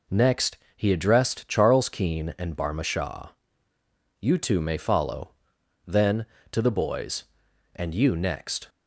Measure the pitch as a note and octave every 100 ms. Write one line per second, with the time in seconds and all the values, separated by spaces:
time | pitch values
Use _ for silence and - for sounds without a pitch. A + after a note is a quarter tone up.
0 | _ G2+ B2+ B2 - - _ _ G#2 F2+
1 | F2+ A#2 B2+ - - - G#2+ C3 - -
2 | F2+ D#2+ D#2 - E2+ D2+ D2 D2+ D#2 -
3 | D2+ - - _ _ _ _ _ _ _
4 | _ _ G#2+ F3+ - F#2+ D#2+ D#2+ - F#2+
5 | C#2 - - _ _ _ _ _ - G2+
6 | G#2 G#2+ G#2+ _ _ - A#2 F#2+ D#2 C#2
7 | G#1 - - _ _ _ _ - F2 E2+
8 | C3+ F2 F2+ D2+ - - - _